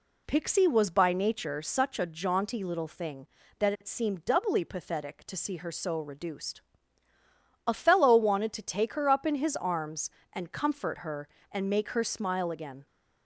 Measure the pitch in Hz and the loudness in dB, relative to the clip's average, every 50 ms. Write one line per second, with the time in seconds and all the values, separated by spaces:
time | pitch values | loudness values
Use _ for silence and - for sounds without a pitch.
0 | _ _ _ _ _ - - 311 - - - 403 370 349 247 220 208 180 170 196 | _ _ _ _ _ 0 0 0 0 2 4 4 6 6 6 4 2 4 4 4
1 | 185 180 180 185 196 214 220 - - 156 143 147 160 - - 262 262 262 - - | 4 4 4 2 0 0 0 -2 -6 -6 -6 -6 -6 -4 0 0 0 0 0 -4
2 | 180 170 156 160 175 185 180 190 208 - - 220 190 175 170 165 160 160 - - | -4 -4 -4 -4 -2 0 0 0 0 -2 -4 -6 -4 -4 -4 -4 -4 -6 -6 -8
3 | 175 156 139 135 135 _ _ _ - - _ _ 208 202 202 - _ - - - | -6 -6 -6 -10 -14 _ _ _ -20 -20 _ _ 0 0 0 -2 _ -14 -6 -2
4 | 233 214 196 170 _ - 247 339 453 453 294 202 165 - - 180 - - 170 151 | -2 -2 -2 -2 _ 2 2 2 2 2 0 0 0 -2 -8 -10 -6 -4 -6 -4
5 | 147 143 - - - - 202 170 - - 190 156 170 170 160 - - 190 165 160 | -4 -8 -14 -14 -14 -10 -10 -8 -6 -6 -8 -6 -8 -8 -8 -6 -4 -4 -4 -4
6 | 151 147 139 143 - 170 147 - - - - - _ _ _ _ _ _ _ _ | -4 -8 -10 -8 -8 -8 -8 -8 -10 -12 -12 -14 _ _ _ _ _ _ _ _
7 | _ _ _ _ _ _ _ _ _ _ _ _ _ 214 220 - - 330 359 392 | _ _ _ _ _ _ _ _ _ _ _ _ _ -4 -4 0 4 6 6 8
8 | 302 254 233 233 220 208 196 196 214 226 - - - - - 196 220 220 - 302 | 8 8 8 6 6 4 2 0 0 -4 -6 -8 -12 -6 -2 -2 -2 -2 -2 -2
9 | 294 277 269 269 - 311 294 262 269 320 - - - 180 175 160 156 151 160 156 | 2 2 2 2 2 -2 -2 0 -2 -2 -2 -2 -2 -2 -2 -2 -4 -6 -8 -8
10 | - - _ _ _ _ - 196 180 165 - - - 294 285 - - 165 - - | -10 -10 _ _ _ _ -8 -8 -8 -8 -6 -2 -2 -2 -2 -2 -4 -6 -6 -6
11 | - 160 151 143 147 _ _ _ _ _ - 202 196 196 202 208 208 - - 233 | -8 -8 -6 -8 -8 _ _ _ _ _ -6 -4 -2 2 0 0 0 0 -2 -2
12 | 226 - - - - 185 185 185 180 170 165 156 156 143 131 135 135 _ _ _ | -2 -2 -4 -4 -2 -2 0 0 -2 -2 -4 -6 -8 -12 -12 -14 -18 _ _ _
13 | _ _ _ _ _ | _ _ _ _ _